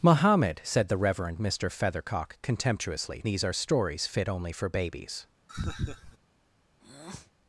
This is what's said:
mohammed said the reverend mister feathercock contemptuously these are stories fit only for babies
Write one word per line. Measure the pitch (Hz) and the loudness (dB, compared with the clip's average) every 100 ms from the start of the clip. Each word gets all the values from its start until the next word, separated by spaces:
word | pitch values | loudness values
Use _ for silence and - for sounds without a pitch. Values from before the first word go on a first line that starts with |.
mohammed | 165 156 202 202 101 73 | 8 8 8 6 4 0
said | - 123 101 | -2 0 2
the | 95 | 2
reverend | 98 95 85 82 | 2 2 -2 -2
mister | 104 - 87 | -2 -2 -4
feathercock | - 101 82 - 90 76 - | 0 -2 -2 -4 -4 -6 -8
contemptuously | - 120 131 104 - 76 - 104 | -4 0 0 0 -4 -6 -6 -4
these | 113 98 | -2 0
are | 98 | -2
stories | - - 143 92 73 - | -2 0 0 0 -2 -4
fit | - 95 | -2 -2
only | 92 87 | -2 -6
for | - 98 | -4 -4
babies | 95 87 - - - - _ _ - - - - - - - _ _ _ _ _ _ - 135 165 196 - _ | -2 -2 -6 -12 -14 -14 _ _ -6 -6 -4 -6 -6 -16 -20 _ _ _ _ _ _ -20 -20 -16 -16 -18 _